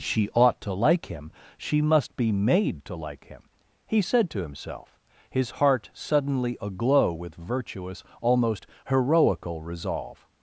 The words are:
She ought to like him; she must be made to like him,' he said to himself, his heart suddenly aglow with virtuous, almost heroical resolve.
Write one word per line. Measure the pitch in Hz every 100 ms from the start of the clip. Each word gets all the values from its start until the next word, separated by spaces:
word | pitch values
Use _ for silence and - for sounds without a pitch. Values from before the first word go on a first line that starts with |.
She | - 110 101
ought | - 123 -
to | 104
like | 95 123 175 -
him; | 78 78 - - _
she | - 151
must | 151 156 -
be | - 113
made | 101 104 175 190 78
to | -
like | 87 78 71
him,' | - 67 _ _ _ _
he | _ 220
said | 185 247 202
to | 104
himself, | 80 71 - 62 - _ _ _ _
his | 127 127 -
heart | 143 127 -
suddenly | - - 151 139 135 123 123
aglow | 104 95 117 143 104
with | 82 85
virtuous, | - 85 127 - 101 92 92 - -
almost | 120 123 120 107 - -
heroical | - 135 127 165 135 90 85 82
resolve. | 80 85 95 80 60 - _ _